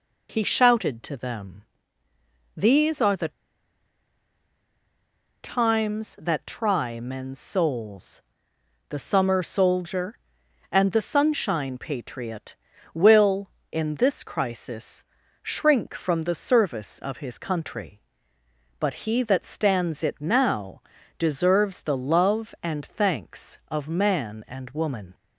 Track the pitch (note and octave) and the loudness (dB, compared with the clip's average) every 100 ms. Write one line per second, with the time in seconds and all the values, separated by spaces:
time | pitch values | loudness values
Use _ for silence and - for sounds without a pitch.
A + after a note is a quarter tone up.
0 | _ _ - A3 G#3 - B3 A#3+ D3+ A#2 | _ _ -6 -2 0 6 6 6 0 -4
1 | - C#3 B2+ A2+ G2 F2+ _ _ _ _ | -8 -6 -4 -6 -8 -14 _ _ _ _
2 | _ _ _ _ _ - G3+ C#4+ D4+ D#4 | _ _ _ _ _ 0 4 4 2 2
3 | G#3+ F#3+ D#3+ _ _ _ _ _ _ _ | 0 2 -4 _ _ _ _ _ _ _
4 | _ _ _ _ _ _ _ _ _ _ | _ _ _ _ _ _ _ _ _ _
5 | _ _ _ _ - - A3+ A3 G#3+ G#3+ | _ _ _ _ -8 0 2 2 0 -4
6 | A3 - D#3+ D#3+ - - G#3+ F#3 A#2+ A#2 | -8 -6 -2 -2 -4 -4 0 0 0 -4
7 | B2 C3 C3 C3 - G3 E3 B2 G#2+ G2 | -6 -6 -6 -8 -2 0 2 0 -6 -10
8 | - - _ _ _ _ _ _ _ C#3+ | -14 -16 _ _ _ _ _ _ _ -8
9 | - G3 F#3+ F#3+ F3 - F#3 F#3 F3 F#3 | 2 2 4 0 0 2 4 4 -2 -6
10 | F3+ - _ _ _ _ _ G3 G3 A3 | -6 -10 _ _ _ _ _ 2 4 2
11 | - C#4+ D4+ D4 - E3 C3+ B2+ - C3 | 2 2 2 0 -2 -2 -2 -6 -6 -6
12 | - - A#2 A2 - - _ _ - D#3+ | -6 -8 -6 -8 -12 -20 _ _ -12 4
13 | G3 A3 G3+ G3 G3 _ _ D#3+ D#3 D3+ | 8 8 6 2 -4 _ _ -2 -2 2
14 | C4 - - - B2+ A#2 - A2+ - - | 0 0 -6 -4 -4 -4 -8 -8 -8 -10
15 | _ _ _ _ - - D4+ C4+ - - | _ _ _ _ -8 2 4 4 0 -6
16 | - E3 D#3+ E3 - B3 G3 A2+ G2+ - | -2 0 0 -4 2 4 4 -4 -8 -8
17 | - C3 C3+ - - F3+ - A#2 F#2 - | -8 -8 -8 -8 -4 -4 -4 -10 -12 -16
18 | _ _ _ _ _ _ _ _ D3 - | _ _ _ _ _ _ _ _ -4 -4
19 | A3 A#3 A#3 F#3+ - - G#3 F#3+ F3 D3+ | -2 -2 2 0 0 0 2 2 0 0
20 | D3+ - D3+ A#3+ A#3+ A#2 F#2+ - _ - | -2 -2 0 2 2 0 -6 -14 _ -20
21 | - _ E3 C#3 F3+ F#3+ G#3 F3+ - C3+ | -20 _ -2 2 4 4 2 -2 -4 -2
22 | C3 E3+ F#3+ A3 A3 - E3+ D3+ - - | 2 2 4 0 -6 -8 -6 -4 -8 -2
23 | G3+ C3 - - - - _ D3+ C#3+ E3+ | 0 0 -8 -12 -12 -14 _ -6 -4 0
24 | G#3 F3+ A2 A2 - C3 B2+ C#3+ D#3+ A#2+ | 0 0 -4 -8 -10 -12 -8 -4 -4 -4
25 | F2+ - _ | -10 -18 _